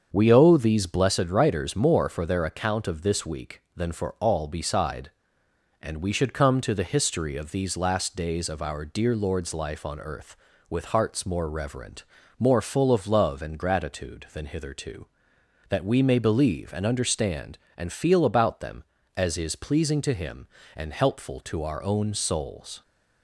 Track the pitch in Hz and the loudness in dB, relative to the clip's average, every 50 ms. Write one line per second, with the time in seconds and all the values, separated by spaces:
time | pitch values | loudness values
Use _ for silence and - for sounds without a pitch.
0 | _ _ - 95 110 113 113 123 151 175 170 147 117 110 107 110 98 85 - 90 | _ _ 2 4 8 10 10 10 10 10 8 8 6 4 4 4 0 0 2 2
1 | 92 95 - - 95 85 90 107 147 156 - 76 69 69 - 95 117 160 165 107 | 4 4 4 0 -2 0 2 2 2 2 2 -2 -4 -4 -2 0 2 4 4 4
2 | 71 - - - 85 80 90 90 80 78 _ - - 110 107 113 104 98 85 78 | 2 0 -2 -4 -2 0 0 0 -2 -4 _ -4 -4 -2 -2 -2 -4 -6 -6 -2
3 | 82 101 101 - - 85 78 65 62 _ - - _ _ _ 82 87 85 85 - | 0 0 0 0 -2 -6 -8 -8 -10 _ -20 -20 _ _ _ -6 -6 -6 -4 -6
4 | - - - _ 104 113 101 80 78 76 73 85 80 - - 101 85 73 - 62 | -8 -8 -6 _ 0 0 0 0 -2 -4 -6 -6 -4 -2 0 0 0 -2 -4 -8
5 | - - _ _ _ _ _ _ _ _ _ _ _ _ _ _ - - 80 78 | -14 -16 _ _ _ _ _ _ _ _ _ _ _ _ _ _ -12 -10 -8 -4
6 | 87 98 107 - - 110 - - 143 135 127 131 - - 107 92 92 - - 147 | -4 -4 0 0 -2 -2 2 2 4 4 4 2 0 -2 -2 -2 -2 -2 -2 -2
7 | - - - 90 80 73 69 71 78 76 - 95 95 90 - 85 90 90 92 92 | -2 -2 -4 -4 -6 -4 -6 -8 -8 -6 -6 -4 -4 -4 -4 -2 0 0 0 -2
8 | - - _ 90 85 82 82 87 85 - 78 76 80 76 76 73 78 73 _ 104 | -4 -6 _ -6 -4 -4 -4 -4 -4 -6 -6 -6 -6 -6 -6 -8 -10 -6 _ -2
9 | 110 117 120 107 101 95 95 92 87 - - 80 78 76 78 - - 73 73 - | 0 0 0 0 0 0 0 -2 -4 -6 -6 -6 -6 -6 -6 -8 -8 -10 -10 -8
10 | - 78 73 57 - - - _ _ _ _ _ _ _ 85 85 - - - 110 | -10 -10 -12 -12 -14 -20 -20 _ _ _ _ _ _ _ -6 -6 -4 0 2 2
11 | 110 - - - - 98 87 87 82 78 76 80 76 73 - 67 57 50 52 - | 2 0 -2 -8 -6 -4 -2 -2 -2 -2 -4 -6 -6 -8 -10 -12 -14 -16 -18 -20
12 | - _ _ - _ _ _ _ 110 127 131 110 - - - 139 139 131 123 104 | -20 _ _ -20 _ _ _ _ 2 4 4 4 2 0 0 2 4 4 2 2
13 | 92 101 110 107 98 73 71 69 76 78 80 76 - 90 95 92 - 71 - - | 2 2 4 4 4 2 0 -6 -8 -10 -8 -6 -2 0 0 0 -2 -4 -10 -12
14 | - 60 58 - - - - 78 78 78 - 80 73 69 67 - - - - 73 | -14 -14 -14 -16 -20 -14 -10 -10 -10 -8 -10 -10 -10 -10 -12 -12 -12 -14 -14 -14
15 | - _ _ _ _ _ _ _ _ _ _ _ _ _ - 90 78 98 117 131 | -18 _ _ _ _ _ _ _ _ _ _ _ _ _ -4 -2 0 2 4 4
16 | 135 131 127 123 113 113 107 120 147 120 82 65 52 - - 78 95 110 131 123 | 6 6 4 4 4 4 4 6 4 4 2 0 -6 -10 -6 -2 -2 0 0 0
17 | 120 - - - 113 98 80 71 58 58 - _ _ _ _ - 85 90 - - | 0 -2 0 0 0 -2 -2 -4 -8 -12 -16 _ _ _ _ -10 -10 -8 -6 -2
18 | - 165 185 180 156 117 101 120 113 104 - _ - 57 57 57 - _ _ _ | 2 4 4 4 4 4 4 4 2 2 0 _ -12 -12 -12 -14 -18 _ _ _
19 | _ _ _ 95 92 87 82 90 82 78 - - - - 143 156 165 139 151 147 | _ _ _ -2 0 0 0 -4 -4 -6 -6 -10 -4 0 0 0 2 2 0 0
20 | 139 147 123 90 87 69 58 - - _ _ - - - - - 78 78 76 - | 0 -2 -2 -2 -6 -8 -10 -12 -18 _ _ -20 -20 -20 -10 -10 -8 -8 -2 2
21 | 135 139 - - - - 67 65 _ - - 82 76 78 76 - - 98 104 104 | 0 0 0 -2 -12 -12 -12 -12 _ -6 -6 -4 -4 -4 -4 -4 -2 0 0 0
22 | 104 107 104 - - - 92 78 69 60 50 - - - - - _ _ _ _ | 0 -2 -2 -4 -2 -2 -2 -2 -4 -6 -10 -16 -16 -16 -18 -18 _ _ _ _
23 | _ _ _ _ | _ _ _ _